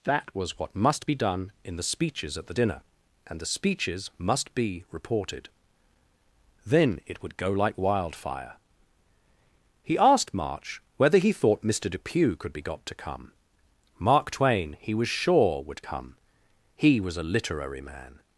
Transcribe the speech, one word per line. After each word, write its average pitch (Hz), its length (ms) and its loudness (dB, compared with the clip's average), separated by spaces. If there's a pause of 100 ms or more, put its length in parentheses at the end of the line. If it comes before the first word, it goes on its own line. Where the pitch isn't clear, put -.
That 143 280 0
was 92 240 -4
what - 180 -8
must 123 320 0
be 147 100 -2
done 98 360 -2 (120)
in 87 120 -10
the 82 80 -6
speeches - 540 -6
at 80 100 -12
the 87 60 -14
dinner, 92 300 0 (460)
and - 120 -10
the - 80 -8
speeches 98 720 -4
must 107 340 -2
be 98 380 -4
reported. 90 580 -6 (1200)
Then 127 400 2
it - 160 -12
would 78 140 -12
go 92 120 -2
like 98 300 0
wildfire. 82 760 -4 (1300)
He 160 140 0
asked 247 380 6
March 71 460 -6 (160)
whether 156 200 6
he 190 160 6
thought 107 300 4
Mister 107 260 -2
Depew 107 460 0
could 71 180 -8
be 76 80 -8
got 78 240 -8
to - 100 -10
come; 65 360 -12 (680)
Mark 127 320 4
Twain, 98 500 0
he - 140 -6
was 113 160 0
sure, 101 540 4
would 71 180 -12
come; 65 380 -12 (580)
he 147 240 4
was 90 180 -4
a 80 120 -6
literary 73 520 -4
man. 67 380 -16 (200)